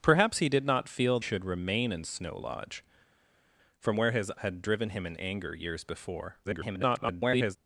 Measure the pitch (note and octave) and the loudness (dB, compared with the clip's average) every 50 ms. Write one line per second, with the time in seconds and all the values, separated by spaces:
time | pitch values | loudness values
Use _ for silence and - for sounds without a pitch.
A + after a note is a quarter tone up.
0 | - - D#3 F3 G#3 A3+ - - F3 C#3+ C#3 C#3 C3+ C#3+ C3 B2+ - - - - | 8 8 8 8 6 4 4 0 2 4 2 2 4 4 2 2 0 -4 -2 2
1 | B2 B2 B2+ A#2+ A2 - A2 F#2 F2+ F#2+ F2+ F2+ F2+ F#2 G2 A2+ B2 A#2+ F#2 E2 | 2 4 4 2 0 0 -2 -2 0 -2 -2 -2 0 0 0 0 0 0 -2 -4
2 | D#2+ - - - F#2 D#2+ - - - - - - - - - - _ _ _ _ | -6 -8 -8 -8 -8 -6 -6 -6 -6 -6 -6 -6 -8 -10 -12 -14 _ _ _ _
3 | _ _ _ _ _ _ _ _ _ _ _ _ _ _ _ _ - A#2+ G#2 G#2+ | _ _ _ _ _ _ _ _ _ _ _ _ _ _ _ _ -2 0 2 4
4 | A2+ A#2 A2+ A#2 G2 G2 - - - G2+ F#2 F2+ F2 G#2+ G#2+ G#2 A#2 G#2+ F#2+ G#2 | 2 2 2 2 0 -2 -6 -4 -4 -4 -4 -2 0 0 0 2 0 -4 -4 -4
5 | F2+ E2+ E2 - F#2 F#2 G2 G2+ F2 D2+ D#2+ D#2+ E2 E2+ E2 D#2+ - - F#2 - | -6 -6 -6 -6 -6 -4 -4 -4 -6 -6 -8 -6 -4 -4 -4 -6 -6 -8 -10 -8
6 | - - F2+ D#2 D#2+ E2 - _ _ G2+ G2+ - - G#2 G2 F#2+ C3+ B2+ A#2+ - | -6 -8 -6 -6 -8 -10 -12 _ _ -6 -6 -4 -4 -6 -4 0 2 2 2 2
7 | - A2+ F2+ F2 A2 B2 B2+ B2 B2 G#2 F#2 _ _ | -2 -4 -2 0 0 2 4 4 2 0 -2 _ _